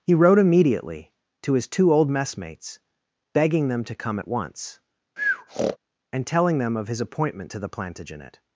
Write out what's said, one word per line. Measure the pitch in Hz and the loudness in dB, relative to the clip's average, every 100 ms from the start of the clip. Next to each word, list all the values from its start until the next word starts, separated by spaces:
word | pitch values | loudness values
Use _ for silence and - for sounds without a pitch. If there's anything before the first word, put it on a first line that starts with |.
He | - | 2
wrote | 165 170 202 | 6 8 8
immediately | 190 170 160 107 78 80 78 _ _ _ | 6 6 6 2 -4 -12 -14 _ _ _
to | - | -2
his | 131 - | -2 -2
two | - 185 | 2 4
old | 151 147 | 4 4
messmates, | 139 139 - 82 76 - - _ _ _ _ _ | 0 -4 -8 -12 -14 -18 -20 _ _ _ _ _
begging | 147 156 160 139 | 0 2 2 0
them | 120 | -2
to | 110 | -6
come | 113 117 104 | -8 -6 -6
at | 87 | -4
once, | 117 78 - - - _ _ _ - 1077 1077 - - - - _ _ _ | -6 -6 -12 -16 -18 _ _ _ -6 -4 -4 -8 -4 -4 -4 _ _ _
and | 131 | -8
telling | 123 170 175 151 | -4 0 0 0
them | 117 113 | -2 -4
of | 104 | -6
his | 113 | -6
appointment | 120 - 156 95 87 | -6 -4 -4 -4 -12
to | 107 | -10
the | 95 | -10
Plantagenet. | - 92 82 82 76 67 _ _ | -8 -10 -10 -14 -16 -18 _ _